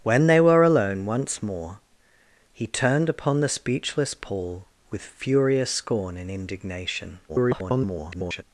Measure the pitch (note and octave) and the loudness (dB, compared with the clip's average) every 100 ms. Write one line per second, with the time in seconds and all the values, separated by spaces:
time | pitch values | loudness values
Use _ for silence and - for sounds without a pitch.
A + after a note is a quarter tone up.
0 | A2+ A#2+ D#3+ D#3+ E3 E3 E3 D3+ G2 G2 | 2 4 6 6 8 8 6 6 2 -2
1 | G2 A#2+ C#3 - G#2 F2+ E2 G2 _ _ | -2 -2 -4 -6 -6 -6 -8 -12 _ _
2 | _ _ _ _ _ - A#2 - B2+ C#3+ | _ _ _ _ _ -10 -8 0 2 2
3 | E3 - D3 C#3+ D3 - - B2 - - | 0 0 0 2 0 -2 -2 -2 -2 -2
4 | C#3 - - G2 F2+ F2+ - _ _ G2+ | -4 -6 -8 -6 -6 -10 -14 _ _ -10
5 | - - C3 C3+ C3+ C3+ B2 - - A2+ | -10 -10 0 2 4 2 0 -4 -2 -2
6 | F#2 F2+ F#2 F#2+ F#2 F#2+ F#2+ F2+ F2+ - | -2 -8 -8 -8 -8 -8 -8 -8 -8 -8
7 | F2+ F2 _ G2+ B2 - F#2 B2+ G#2 F2 | -10 -16 _ 0 0 0 -2 -2 -2 -4
8 | D#2 F2 F2+ - - | -8 -8 -8 -8 -12